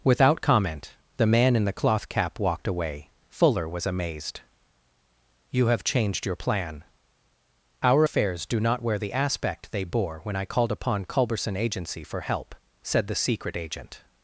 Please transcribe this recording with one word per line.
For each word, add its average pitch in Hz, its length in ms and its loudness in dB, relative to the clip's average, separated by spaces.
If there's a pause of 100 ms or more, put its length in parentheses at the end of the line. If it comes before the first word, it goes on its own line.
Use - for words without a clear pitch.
Without 135 380 6
comment, 95 540 0 (220)
the 113 100 4
man 120 300 6
in 107 80 2
the 98 80 0
cloth 110 340 0
cap - 320 -2
walked 92 300 0
away. 80 420 -4 (180)
Fuller 107 380 2
was 85 180 -4
amazed. 87 560 -4 (1080)
"You 127 160 2
have 117 160 0
changed 107 420 0
your 92 120 -2
plan?" 87 480 -4 (960)
"Our 139 220 6
affairs 104 440 0
do 113 140 -2
not 117 240 0
wear 110 160 0
the 101 140 -4
aspect 131 580 -4
they 98 140 -2
bore 87 400 -2
when 104 100 -4
I 95 100 -4
called 117 260 0
upon 101 340 -2
Culberson 113 500 -2
Agency 92 480 -4
for 90 180 -6
help," - 340 -6 (280)
said 107 240 0
the 104 80 -4
secret - 420 -2
agent. - 460 -10 (220)